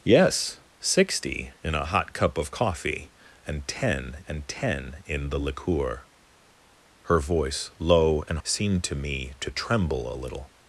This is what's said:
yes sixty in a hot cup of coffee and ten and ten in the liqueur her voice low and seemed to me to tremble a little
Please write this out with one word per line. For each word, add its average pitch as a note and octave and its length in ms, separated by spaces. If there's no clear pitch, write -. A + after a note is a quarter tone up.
yes - 560
sixty C2+ 720
in D#2 120
a D2 100
hot F2 280
cup - 240
of D2 160
coffee E2 600
and D2+ 200
ten C2+ 600
and D2+ 200
ten C#2 580
in C#2+ 240
the C#2 100
liqueur C#2+ 680
her E2+ 160
voice C#2+ 600
low D#2+ 480
and E2 160
seemed G2 420
to - 100
me C#2 440
to - 100
tremble C2+ 640
a B1 60
little B1+ 320